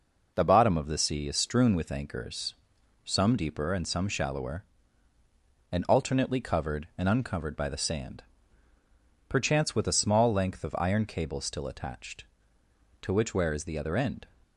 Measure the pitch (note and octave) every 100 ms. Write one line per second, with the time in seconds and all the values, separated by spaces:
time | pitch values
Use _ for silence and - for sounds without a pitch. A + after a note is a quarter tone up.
0 | _ _ _ - E2+ G2 A#2 D#2+ D2 D2
1 | - D2 C#2+ - - A#2 B2+ F2+ - C#2
2 | D2 - D#2 - - - _ _ _ _
3 | - - G2 B2+ D2+ D2+ D2+ F#2+ D#2 F2
4 | F#2+ - C#2 C2+ B1+ E2+ _ _ _ _
5 | _ _ _ _ _ _ _ F2+ - A#2+
6 | - C3 B2+ C3 - F2 D#2 D2+ D#2 -
7 | F#2 A#2+ A#2+ F2 D2+ C2+ C#2+ C2+ - -
8 | B1 - - _ _ _ _ _ _ _
9 | _ _ _ C3 - D3+ D#3 A2 F#2 -
10 | - G#2+ A#2+ G2 F#2+ - D2+ - F2+ G#2
11 | G#2+ - D2+ C#2+ - - C#2 - C#2 -
12 | - - - _ _ _ _ _ _ _
13 | - G2 A2+ G2 E2 D2+ D#2+ D#2 C#2+ F#2
14 | D3 - - _ _